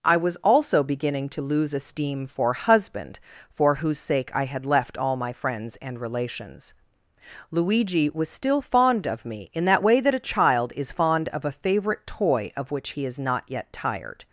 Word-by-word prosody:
I 170 - +6
was 175 +1 -1
also 225 - +5
beginning 140 0 -3
to 150 - -5
lose 150 +1 0
esteem 140 0 -1
for 130 -2 -1
husband, 225 - +2 0.3
for 145 -1 +3
whose 155 0 0
sake 135 -5 0
I 140 - +1
had 135 0 -7
left 140 0 +1
all 130 0 0
my 125 -1 -4
friends 115 -3 -5
and 130 -3 -10
relations. 120 +1 -6 0.8
"Luigi 175 -2 +2
was 160 +1 -2
still 275 +1 +1
fond 250 -4 +4
of 115 +2 -5
me 110 -4 -10
in 165 +1 -2
that 190 +1 +5
way 225 +5 +6
that 275 0 +3
a 260 - -2
child 120 -1 +2
is 140 -2 -4
fond 160 -1 +1
of - - -7
a 145 - -1
favorite 195 +8 -1
toy 130 - -1
of 140 0 -7
which 145 -2 -4
he 140 -2 -6
is 130 +1 -4
not 125 -3 -1
yet - - -8
tired. - - -6
145 Hz, 190 wpm, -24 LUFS, 130-175 Hz, 0.8 s, I